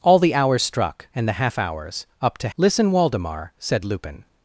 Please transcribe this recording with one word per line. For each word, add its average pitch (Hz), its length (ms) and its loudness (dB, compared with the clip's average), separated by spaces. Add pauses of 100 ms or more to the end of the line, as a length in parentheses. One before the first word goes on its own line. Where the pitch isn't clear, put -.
All 180 140 8
the 170 160 4
hours 135 300 2
struck - 500 -4
and 117 140 -2
the 107 60 0
half 123 260 -2
hours, 82 480 -8 (140)
up - 180 -2
to. 117 180 -6
"Listen, 202 340 2
Waldemar," 87 680 -2
said 107 260 -4
Lupin. 90 400 -8 (220)